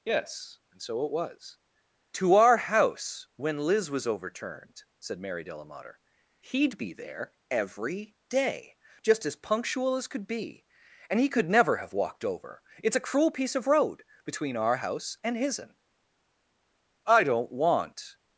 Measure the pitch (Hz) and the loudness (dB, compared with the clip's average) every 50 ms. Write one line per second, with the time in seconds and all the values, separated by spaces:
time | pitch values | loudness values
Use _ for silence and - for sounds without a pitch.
0 | _ 220 220 127 82 - - - - - - _ _ _ _ 92 - - 113 120 | _ 0 -2 -2 -2 -4 -14 -14 -14 -16 -20 _ _ _ _ -16 -10 -6 -4 -4
1 | 147 147 135 160 170 131 - _ - - - _ _ _ _ _ _ _ _ _ | -4 -2 -2 -4 -4 -6 -10 _ -20 -20 -20 _ _ _ _ _ _ _ _ _
2 | _ _ - - 185 180 185 208 226 240 240 214 - - 208 - 147 98 76 - | _ _ -6 0 4 6 8 8 10 8 6 6 2 0 2 4 4 4 2 -4
3 | - - - - - _ _ - 127 156 151 147 147 160 196 220 185 147 139 135 | -12 -12 -12 -12 -16 _ _ -6 -4 -4 -2 0 2 2 2 2 0 -2 -4 -2
4 | 117 120 110 95 90 87 _ - 110 95 78 - - _ _ - - _ _ _ | 0 -2 -2 -2 -4 -10 _ -10 -12 -10 -12 -12 -18 _ _ -20 -20 _ _ _
5 | - - 104 90 95 98 90 85 80 85 80 76 76 76 73 69 58 58 - _ | -10 -10 -8 -8 -6 -6 -6 -6 -8 -10 -10 -12 -12 -14 -14 -16 -16 -16 -20 _
6 | _ _ _ _ _ _ _ _ _ - - 262 294 277 208 - 120 90 78 - | _ _ _ _ _ _ _ _ _ -6 -2 0 0 0 0 -6 -10 -10 -10 -12
7 | - 73 71 80 120 - _ _ _ _ 131 113 104 95 - 101 107 135 175 202 | -12 -12 -10 -12 -12 -12 _ _ _ _ -2 -2 -2 -2 -6 -8 -6 -6 -6 -8
8 | 214 208 _ _ _ _ 240 262 277 233 - - - - _ _ _ - - - | -10 -14 _ _ _ _ -2 0 0 0 -4 -6 -14 -20 _ _ _ -20 -20 -2
9 | - 220 220 220 - 151 - _ - - 214 226 240 - - 254 254 262 262 262 | 4 4 4 4 2 -6 -6 _ -4 -2 -2 -2 -2 -4 -4 -2 0 0 -2 -2
10 | 247 - - 240 196 - 226 233 190 87 64 - _ _ _ _ _ - - - | -6 -6 -10 -10 -8 -6 -8 -8 -8 -10 -12 -18 _ _ _ _ _ -20 -20 -20
11 | - - 185 226 269 269 - 254 185 156 190 233 226 156 117 95 98 - 98 98 | -8 -2 2 2 2 2 2 0 0 4 4 4 6 4 2 -2 -2 -4 -2 -2
12 | 92 85 - _ - 104 92 82 - - - - _ _ - - - 220 214 254 | -2 -2 -4 _ -4 -4 -4 -4 -10 -16 -16 -18 _ _ -20 -2 -2 0 0 0
13 | - - - 277 311 320 311 - 262 247 - 269 220 262 294 311 208 120 80 - | -4 0 2 2 2 2 2 -2 -4 -2 -2 -4 2 4 4 4 4 0 -2 -10
14 | - _ - _ _ - 147 - 156 139 123 113 110 113 123 127 104 92 123 160 | -18 _ -20 _ _ -10 -6 -4 -4 -4 -2 0 2 2 2 2 0 -4 -4 -4
15 | - - - _ - 233 240 220 254 285 240 - - - _ _ _ _ _ _ | -6 -10 -12 _ -6 -6 -2 -2 -2 -2 -4 -6 -10 -16 _ _ _ _ _ _
16 | _ _ _ _ _ _ _ _ _ _ _ _ _ _ _ _ _ _ _ _ | _ _ _ _ _ _ _ _ _ _ _ _ _ _ _ _ _ _ _ _
17 | _ 202 226 226 180 139 120 113 123 - 127 123 151 170 156 110 85 76 _ - | _ 6 6 6 6 4 2 0 0 -4 -2 0 2 4 4 2 0 -4 _ -16
18 | - - - _ _ _ _ | -18 -18 -20 _ _ _ _